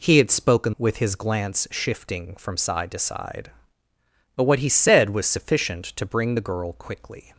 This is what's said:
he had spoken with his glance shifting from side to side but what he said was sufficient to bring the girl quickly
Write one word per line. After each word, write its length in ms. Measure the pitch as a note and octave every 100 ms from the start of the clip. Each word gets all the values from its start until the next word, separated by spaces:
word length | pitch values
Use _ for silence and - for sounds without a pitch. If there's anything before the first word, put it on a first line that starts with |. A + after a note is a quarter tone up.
he 160 | - D#3
had 140 | B2+
spoken 420 | - - A#2+ A#2 -
with 220 | A#2 -
his 160 | A2
glance 520 | G2 G#2+ A2 G2+ G2 -
shifting 640 | - - A2 - F2+ F2 E2+
from 220 | - F2
side 320 | - E2+ F2
to 80 | E2+
side 520 | - - - - - - _ _ _ _ _ _ _ -
but 80 |
what 140 | C3 C#3+
he 100 | C#3
said 400 | - - F#3+ G#2
was 160 | G2+
sufficient 640 | - G#2+ - D3+ - F2 -
to 180 | -
bring 320 | G2+ A#2 A#2
the 80 | A#2
girl 300 | G2+ F2+ F2
quickly 540 | - - - - F#2+ -